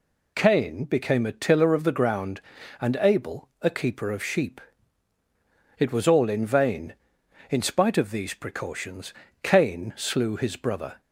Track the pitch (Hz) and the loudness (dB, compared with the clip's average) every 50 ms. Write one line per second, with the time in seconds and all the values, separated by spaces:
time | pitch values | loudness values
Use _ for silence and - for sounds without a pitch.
0 | _ _ _ _ _ _ _ - - 214 214 165 107 82 78 92 147 - 156 127 | _ _ _ _ _ _ _ 2 4 4 4 4 2 -2 -6 -8 -4 -2 -2 -2
1 | - - 139 123 117 110 - _ - - 160 156 160 165 160 151 156 165 139 135 | 0 2 2 2 2 -2 -4 _ 2 4 4 4 6 4 2 2 0 -2 0 2
2 | 127 117 110 98 95 95 98 - _ - - - - - - - 123 120 123 - | 0 0 0 -2 -4 -6 -8 -10 _ -20 -20 -20 -20 -20 -10 -2 -2 -2 0 4
3 | - 202 214 165 - - - 147 - _ _ _ - 170 - - - 127 - - | 4 4 4 2 -2 -6 -12 -12 -14 _ _ _ -2 -2 0 0 -4 -4 -2 -2
4 | 110 104 104 101 - - - 175 139 - - - - _ _ _ _ _ _ _ | -4 -4 -4 -4 -6 -4 -4 -4 -4 -4 -8 -18 -20 _ _ _ _ _ _ _
5 | _ _ _ _ _ _ _ _ _ _ _ _ _ _ _ _ 147 123 123 117 | _ _ _ _ _ _ _ _ _ _ _ _ _ _ _ _ -2 0 0 0
6 | 104 165 165 151 123 110 104 107 113 107 127 139 139 127 95 80 82 82 - _ | 4 4 4 4 4 2 0 -2 -2 2 2 2 2 2 -2 -6 -10 -14 -16 _
7 | _ _ _ _ _ _ _ - - - 143 127 - - - - 185 226 - 175 | _ _ _ _ _ _ _ -20 -8 -4 -4 -2 -2 0 2 2 2 4 2 0
8 | 123 101 110 107 95 92 - _ - 110 - - - 87 - - - 92 92 95 | -2 -2 -4 -8 -8 -8 -10 _ -12 -12 -10 -10 -10 -8 -10 -10 -12 -12 -14 -14
9 | - - - - - _ _ _ - - - 196 160 104 85 85 90 117 - - | -16 -16 -18 -20 -20 _ _ _ 0 4 6 6 6 4 -2 -6 -8 -10 -8 -8
10 | - - - 127 120 110 107 - 127 113 - - - 120 104 87 80 67 - _ | -6 -2 0 0 0 0 -2 -4 -4 -6 -6 -4 -4 -4 -4 -4 -6 -10 -12 _
11 | _ _ | _ _